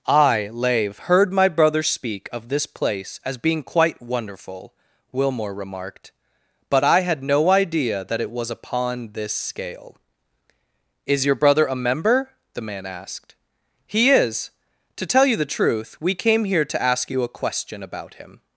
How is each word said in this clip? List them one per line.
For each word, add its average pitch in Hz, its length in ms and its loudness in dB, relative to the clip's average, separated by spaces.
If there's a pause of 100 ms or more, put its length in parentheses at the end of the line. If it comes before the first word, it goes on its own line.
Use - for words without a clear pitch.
"I 127 440 4
lave 117 500 0
heard 185 340 4
my 190 160 4
brother 156 340 4
speak - 500 -4
of 117 180 -10
this 143 160 -2
place 104 580 -4
as 135 120 -6
being 160 280 0
quite 165 360 0
wonderful," 101 720 -8 (380)
Wilmore 127 440 -2
remarked, 98 580 -10 (580)
"but 135 140 4
I 160 160 6
had 175 200 -2
no 143 300 2
idea 156 540 0
that 110 160 -2
it 110 100 -2
was 120 180 -4
upon 123 680 -6
this 107 200 -6
scale." - 640 -10 (1040)
"Is 139 220 0
your 139 80 4
brother 143 320 4
a 131 80 -4
member?" 160 560 0 (240)
the 120 80 -6
man 101 240 -8
asked. 92 480 -12 (540)
"He 226 200 2
is. 147 420 2 (440)
To - 120 -6
tell 262 200 4
you 247 100 2
the 156 80 0
truth, 135 560 -2
we 185 140 0
came 220 300 0
here 185 200 0
to - 180 -4
ask 127 280 -2
you 131 140 0
a 117 100 -8
question - 480 -6
about 87 320 -10
him." 92 260 -20 (160)